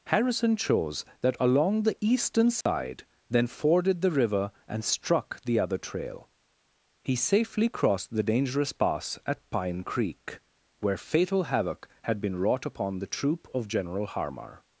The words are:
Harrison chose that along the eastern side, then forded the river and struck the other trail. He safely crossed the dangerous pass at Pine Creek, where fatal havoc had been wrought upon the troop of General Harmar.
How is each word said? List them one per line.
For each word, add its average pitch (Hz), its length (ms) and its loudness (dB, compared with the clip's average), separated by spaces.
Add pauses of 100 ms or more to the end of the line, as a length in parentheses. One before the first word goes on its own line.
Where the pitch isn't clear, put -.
Harrison 226 480 2
chose 85 500 0 (160)
that 127 180 2
along 151 440 2
the 208 180 -2
eastern 233 500 2
side, 67 520 -2 (260)
then 120 180 2
forded 175 540 2
the 180 100 2
river 104 400 2 (160)
and 110 160 -4
struck - 640 -2
the 117 140 2
other 92 180 0
trail. 71 500 -8 (760)
He 131 120 0
safely 220 540 0
crossed - 440 0
the 107 100 0
dangerous 131 500 0
pass 82 520 -2
at - 240 -4
Pine 92 340 -2
Creek, - 560 -4 (400)
where 98 180 0
fatal 185 460 0
havoc 110 440 -2 (160)
had 110 160 0
been 98 160 -2
wrought 104 300 0
upon 98 340 -4
the 95 80 -4
troop - 460 -2
of 117 140 -2
General 98 380 -2
Harmar. 71 580 -6 (160)